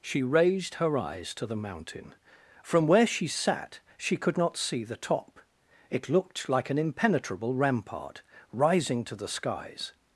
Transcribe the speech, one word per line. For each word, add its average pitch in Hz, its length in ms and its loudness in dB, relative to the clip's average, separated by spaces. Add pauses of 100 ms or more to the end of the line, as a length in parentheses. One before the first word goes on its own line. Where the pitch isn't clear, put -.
She - 220 -2
raised 175 520 4
her 156 220 0
eyes 87 380 -6
to - 100 -4
the 110 100 -6
mountain. 98 600 -8 (480)
From 165 240 4
where 214 200 8
she - 200 -2
sat - 520 -4 (180)
she - 200 -2
could - 200 0
not 170 200 0
see 123 260 -4
the 110 140 -10
top. - 420 -4 (500)
It - 200 -4
looked - 400 0
like 131 200 0
an 139 100 0
impenetrable 135 760 0
rampart, 117 720 -2 (280)
rising 139 540 2
to - 100 -10
the 101 120 -8
skies. - 680 -6 (220)